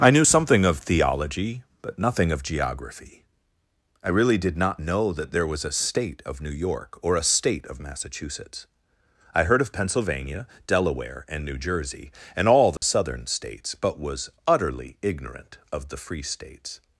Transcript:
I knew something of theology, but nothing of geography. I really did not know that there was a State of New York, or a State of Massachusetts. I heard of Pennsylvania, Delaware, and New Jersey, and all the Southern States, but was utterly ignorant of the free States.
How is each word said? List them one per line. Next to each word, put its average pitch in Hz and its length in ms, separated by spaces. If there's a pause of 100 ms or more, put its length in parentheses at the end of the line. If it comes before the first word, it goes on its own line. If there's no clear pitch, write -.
I 127 60
knew 147 160
something 143 420
of 85 140
theology, 78 840 (160)
but - 180
nothing 98 320
of 73 100
geography. 64 840 (760)
I - 60
really 110 300
did 90 200
not 92 220
know 92 380
that - 160
there 85 160
was 76 180
a 73 60
State - 560
of 69 120
New 73 160
York, 80 460
or 87 160
a 82 60
State - 420
of 67 160
Massachusetts. - 840 (680)
I 82 120
heard 127 180
of 123 100
Pennsylvania, 90 760 (200)
Delaware, 65 640
and 76 180
New 69 100
Jersey, 73 540 (240)
and 92 120
all 120 240
the - 200
Southern 62 340
States, - 480
but 87 260
was 71 340 (140)
utterly 65 560
ignorant 69 580 (120)
of 71 160
the 76 100
free 76 260
States. - 580 (180)